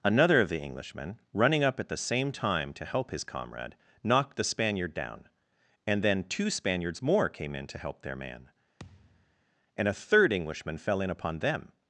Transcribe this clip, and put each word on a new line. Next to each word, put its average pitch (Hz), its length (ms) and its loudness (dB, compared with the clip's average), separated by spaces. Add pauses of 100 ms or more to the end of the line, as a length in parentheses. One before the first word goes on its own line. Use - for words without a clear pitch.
Another 135 380 6
of 90 80 2
the 80 140 -2
Englishmen, 71 560 -10 (120)
running 143 320 4
up 131 160 0
at 101 80 -6
the - 100 -4
same 131 340 -2
time 82 420 -2
to - 120 -10
help 123 260 -4
his 76 120 -6
comrade, 60 520 -10 (280)
knocked 131 320 2
the 107 80 -2
Spaniard 98 520 -2
down; 58 340 -8 (560)
and 104 160 2
then 95 220 4
two 208 260 -2
Spaniards 87 540 -2
more 165 260 2
came 73 240 -8
in 69 140 -8
to - 100 -14
help - 240 -8
their 67 140 -8
man, 64 340 -12 (1300)
and 104 100 2
a 101 60 2
third 196 400 4
Englishman 80 440 -4
fell 98 240 0
in 95 80 0
upon 82 300 -4
them. 123 320 -4 (180)